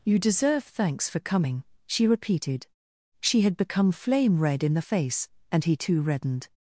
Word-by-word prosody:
"You 210 -1 +3
deserve 245 +8 +2
thanks 190 - -2
for 165 - -4
coming," 145 -8 -2 0.2
she 230 -2 +2
repeated. 175 - -1 0.5
She 235 -3 +4
had 205 -3 +2
become 195 +1 +1
flame 250 -2 +2
red 150 -2 0
in 150 0 +2
the 165 - +1
face, 155 - -1 0.2
and 165 -2 +1
he 165 -1 +3
too 160 +1 0
reddened. 135 -4 -3
175 Hz, 170 wpm, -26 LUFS, 150-215 Hz, 0.5 s, She